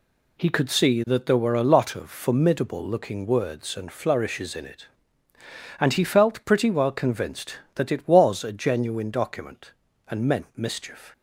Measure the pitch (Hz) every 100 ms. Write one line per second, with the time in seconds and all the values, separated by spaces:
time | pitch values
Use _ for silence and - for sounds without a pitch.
0 | _ _ _ _ 170 - 131 - 147 117
1 | 117 127 - 127 117 117 123 151 - -
2 | 80 - - 123 165 165 131 87 87 110
3 | - 101 98 123 90 76 - - 90 -
4 | 156 135 110 - 87 80 67 - - _
5 | _ _ _ _ - - - - 143 156
6 | 175 202 220 220 - 208 233 165 135 131
7 | 131 107 82 - - - _ - 131 147
8 | - 175 139 98 113 101 139 123 117 113
9 | 107 120 107 - 71 - - _ _ _
10 | - 107 127 131 - - 113 - - -
11 | - -